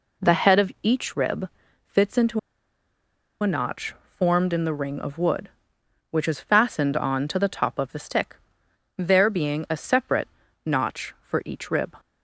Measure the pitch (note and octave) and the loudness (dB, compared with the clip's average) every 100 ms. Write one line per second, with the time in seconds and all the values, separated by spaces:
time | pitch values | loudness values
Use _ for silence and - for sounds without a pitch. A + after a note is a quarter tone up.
0 | _ _ F3 E3+ G3+ F#3+ G3 - G#3+ B3+ | _ _ 0 4 4 4 2 -2 -2 -2
1 | - - C3 - F#3 _ _ _ _ - | -2 -4 -2 -2 -8 _ _ _ _ 0
2 | G3+ - A#3 A3 _ _ _ _ _ _ | 2 2 0 -2 _ _ _ _ _ _
3 | _ _ _ _ G#3 C#3+ B2 - - - | _ _ _ _ -2 0 -2 -6 -12 -14
4 | _ _ F3 F3 F3+ E3+ D#3+ D3 C#3 C#3+ | _ _ 2 2 2 0 -2 -2 -4 -4
5 | D#3 D3+ E3+ - G3+ _ _ _ _ _ | -6 -2 0 0 -6 _ _ _ _ _
6 | _ D#3+ D#3+ D3+ - G#3 A#3+ - C#3+ C3+ | _ -2 -2 -4 2 4 4 0 0 0
7 | C3+ C3+ D3 F#3 F#3+ - A#2+ - C#3 D3 | -2 -2 -2 -2 -2 -2 -2 -2 -6 -6
8 | - - - - _ _ _ _ _ - | -4 -4 -4 -12 _ _ _ _ _ -8
9 | F3 F#3+ G#3 F#3+ D3 D3 - D#3+ - C4 | 2 4 4 2 -2 -4 -4 -6 0 -2
10 | - A#2 - _ _ _ D#3+ C#3 A2+ - | 0 -2 -2 _ _ _ -2 0 -2 -6
11 | - - _ D#3 - - - D#3+ F3 - | -14 -16 _ -4 -4 -10 -4 -4 -4 -10
12 | _ _ | _ _